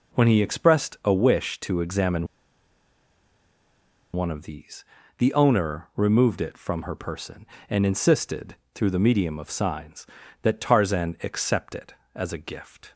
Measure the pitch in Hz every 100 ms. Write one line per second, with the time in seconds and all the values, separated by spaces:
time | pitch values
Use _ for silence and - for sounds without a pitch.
0 | _ - 117 110 104 - 170 156 - -
1 | 104 95 123 90 - - - 87 85 95
2 | 92 87 85 _ _ _ _ _ _ _
3 | _ _ _ _ _ _ _ _ _ _
4 | _ 90 87 76 78 76 - - _ _
5 | _ _ 123 147 143 110 80 80 - -
6 | 104 110 123 90 80 - - 85 82 80
7 | - 82 - - - - - 104 101 95
8 | - - - - - - _ - 104 90
9 | 110 107 87 76 76 - 98 76 76 -
10 | - - - _ 110 110 - 117 98 95
11 | 85 85 - - - 95 _ - - -
12 | _ - 90 85 82 71 - _ -